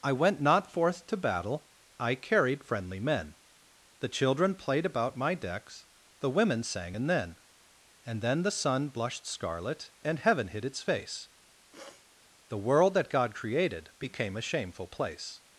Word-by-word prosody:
"I 140 0 +2
went 175 +7 +4
not 175 +8 +5
forth 170 0 +1
to 225 - -2
battle, 90 - -2 0.3
I 120 +1 +1
carried 135 -3 +3
friendly 95 -5 -4
men, 110 - -1 0.6
The - - -3
children 160 +9 +3
played 145 -4 0
about 125 -9 -1
my 140 +8 +1
decks, 175 - -9 0.4
The 140 - +1
women 175 - +3
sang 90 -4 -5
and 130 +10 -1
then 85 - +1 0.7
And 115 -2 -6
then 130 +8 +2
the 205 - +2
sun 145 -9 +1
blushed 115 -1 -4
scarlet 85 - -5
And 155 +1 -2
Heaven 230 0 +4
hid 105 +3 -8
its 135 0 -4
face, - - -3 1.2
The 105 - -5
world 150 - +5
that 175 -9 +2
God 120 -4 +2
created 125 - -1
Became 120 -6 -4
a 115 - -4
shameful 90 -2 -3
place! - - -6
135 Hz, 160 wpm, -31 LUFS, 115-170 Hz, 1.2 s, not